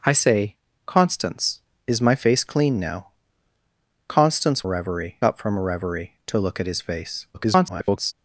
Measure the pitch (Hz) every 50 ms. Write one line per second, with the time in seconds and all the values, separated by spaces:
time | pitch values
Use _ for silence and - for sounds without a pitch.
0 | - 139 143 - - 131 113 104 101 104 _ _ _ _ _ _ _ - - 185
1 | 180 175 - - - 87 - - - - - _ _ _ _ _ _ - 120 110
2 | 120 120 131 - - 117 123 - - - - 147 147 143 131 101 87 80 82 95
3 | 98 _ _ _ _ _ _ _ _ _ _ _ _ _ _ _ _ _ _ _
4 | _ - - 151 151 156 156 - - 156 139 - - 95 92 87 85 92 90 85
5 | 85 85 - _ 123 110 - - - 110 101 98 95 92 90 87 92 90 87 82
6 | 87 - _ _ _ - - 110 98 92 - - 92 90 87 - - - 87 82
7 | 85 - - - - _ - - - 113 107 185 180 - 98 82 - - 101 -
8 | - - - _